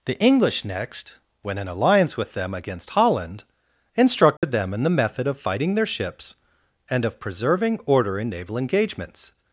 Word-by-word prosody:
The 130 - -4
English 250 - +4
next, 95 -2 -7 0.3
when 100 -1 -5
in 100 - -7
alliance 175 - +3
with - - -5
them 95 0 -5
against 90 -1 -10
Holland, 90 +4 +1 0.5
instructed 170 - +5
them 100 -4 -1
in 115 +7 -2
the 170 +1 +2
method 130 +1 -1
of 140 0 -3
fighting 165 +9 -1
their 220 0 +2
ships, - - -4 0.5
and 125 -2 -1
of 110 - -3
preserving 175 - 0
order 125 -9 +2
in 115 +4 -4
naval 90 +2 -8
engagements. 195 - -3
125 Hz, 165 wpm, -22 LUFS, -, 0.5 s, instructed